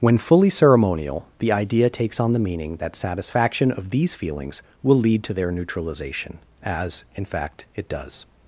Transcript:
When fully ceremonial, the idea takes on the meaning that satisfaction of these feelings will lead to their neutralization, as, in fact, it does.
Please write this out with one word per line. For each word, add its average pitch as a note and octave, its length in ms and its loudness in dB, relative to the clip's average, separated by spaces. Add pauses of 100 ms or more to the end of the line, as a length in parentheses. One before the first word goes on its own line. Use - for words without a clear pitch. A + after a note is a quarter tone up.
When A#2 160 6
fully F#3 320 4
ceremonial, F#2 760 4 (100)
the A2+ 140 0
idea G#2+ 400 2
takes - 280 -4
on A#2 140 2
the A2+ 140 0
meaning E2 300 -6
that D#2+ 180 -6
satisfaction A#2 760 0
of F#2+ 200 -8
these D3+ 240 0
feelings D2 480 -6 (180)
will C3+ 160 4
lead A2 280 2
to - 80 -6
their F#2 180 -2
neutralization, D#2+ 880 -8 (240)
as, F2 400 -6 (140)
in G2+ 80 -6
fact, - 400 -8 (100)
it - 140 -10
does. C2+ 360 -10 (220)